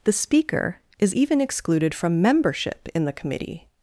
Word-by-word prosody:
The 215 - +3
Speaker 300 +9 +1 0.2
is 205 -3 +2
even 280 - +2
excluded 165 - 0
from 170 +1 0
membership 265 - +1
in 165 - +1
the 145 -2 -2
committee. - - -8
210 Hz, 155 wpm, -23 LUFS, 165-275 Hz, 0.2 s, The